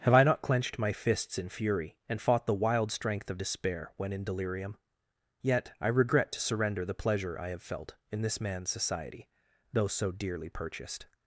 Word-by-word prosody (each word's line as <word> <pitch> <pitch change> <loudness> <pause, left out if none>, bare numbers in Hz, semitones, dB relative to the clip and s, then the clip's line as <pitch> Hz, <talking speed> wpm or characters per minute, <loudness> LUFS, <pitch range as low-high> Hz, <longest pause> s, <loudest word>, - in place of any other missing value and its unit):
Have 125 0 +8
I 130 - +13
not 155 +3 +5
clenched 130 -1 +1
my 105 -2 +2
fists 115 +2 0
in 90 -1 -4
fury, 100 -8 -2
and 115 -2 -2
fought 120 +1 +3
the 110 - +4
wild 110 +1 +2
strength 110 -3 -2
of 95 - -4
despair 90 -3 -3
when 95 +1 -3
in 95 0 -5
delirium? 95 +1 -4 0.6
Yet, 125 -1 +1
I 105 - +2
regret 130 +4 +5
to - - -4
surrender 105 -5 +1
the 100 - -3
pleasure 95 -3 -1
I 90 - -5
have 90 -1 -8
felt - - -8 0.2
in 105 +1 -3
this 110 -3 0
man's 95 -4 -3
society, - - -2 0.5
though 105 -3 +3
so 100 -1 0
dearly 90 -4 -5
purchased. - - -8
105 Hz, 190 wpm, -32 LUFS, 95-115 Hz, 0.6 s, I